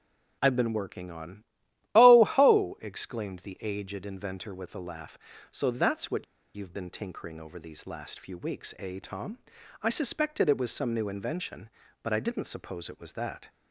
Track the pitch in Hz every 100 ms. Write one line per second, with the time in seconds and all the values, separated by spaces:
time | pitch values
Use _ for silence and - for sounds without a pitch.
0 | _ _ _ _ 135 127 117 107 98 -
1 | 90 82 80 98 _ _ _ _ _ 220
2 | 247 240 226 - 285 160 90 - 107 95
3 | - 117 104 92 104 92 110 101 98 98
4 | 101 95 98 92 107 92 90 101 90 80
5 | 80 - - - - - 135 120 190 311
6 | - 120 - _ _ 101 95 95 90 -
7 | 95 - 87 80 78 85 82 76 95 80
8 | 78 - - 87 143 151 - - 95 95
9 | - 95 131 240 - - - - 226 -
10 | 285 - 202 - 160 131 123 - 127 117
11 | 104 98 113 175 - 73 110 _ - _
12 | 113 107 147 240 156 95 - 90 85 76
13 | 85 - 117 - - _ _